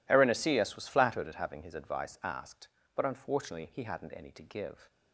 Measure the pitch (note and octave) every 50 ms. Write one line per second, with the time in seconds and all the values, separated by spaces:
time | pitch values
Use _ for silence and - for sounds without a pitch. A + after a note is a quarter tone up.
0 | _ - - C3+ C3+ B2 A2 - - D#3+ D3 A#2 G2 - - - - - - C#3
1 | B2+ A#2+ - G#2 D2+ D#2 D#2 - F2 D#2 C#2 C#2+ D#2+ F2 E2 D#2 C#2 - C#2+ C#2
2 | C#2+ - - - - F#2 C#2 B1+ C2 - - _ - - _ _ _ _ _ -
3 | C#3 C3+ B2+ - - - C3+ C#3 - - - E2 D#2+ D#2 _ C#3+ A#2+ A2 F2 D2+
4 | D#2+ D#2 - - D2+ C#2 C2+ - D#2 - - G#2+ F#2+ D2+ - - - _ _ _
5 | _ _